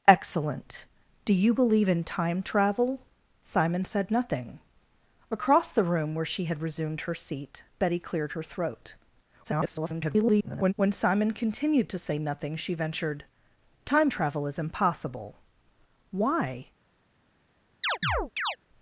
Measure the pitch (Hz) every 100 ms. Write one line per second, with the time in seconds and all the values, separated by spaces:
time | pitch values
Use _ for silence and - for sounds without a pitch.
0 | - 180 - 170 147 - - - - _
1 | _ _ - 190 214 240 247 214 196 170
2 | 165 - 170 180 - 208 202 202 247 269
3 | _ _ _ _ - 185 165 175 185 202
4 | 190 226 247 127 120 - _ _ _ _
5 | _ _ _ 220 - 302 339 - 175 170
6 | 151 156 160 - 170 151 160 156 156 156
7 | - 165 - 139 143 - - _ 185 175
8 | - 165 147 165 160 - 160 113 - -
9 | _ _ _ _ - 151 - - 156 165
10 | 156 208 220 208 - 139 190 196 196 202
11 | 185 202 214 214 220 214 302 294 208 185
12 | - 151 151 143 147 156 - 165 160 156
13 | 156 147 - _ _ _ _ _ - 302
14 | 302 - 156 156 143 143 156 - 185 170
15 | 135 123 101 - _ _ _ _ _ _
16 | _ 190 226 320 135 127 - _ _ _
17 | _ _ _ _ _ _ _ _ - -
18 | - - 302 - - 587 _ _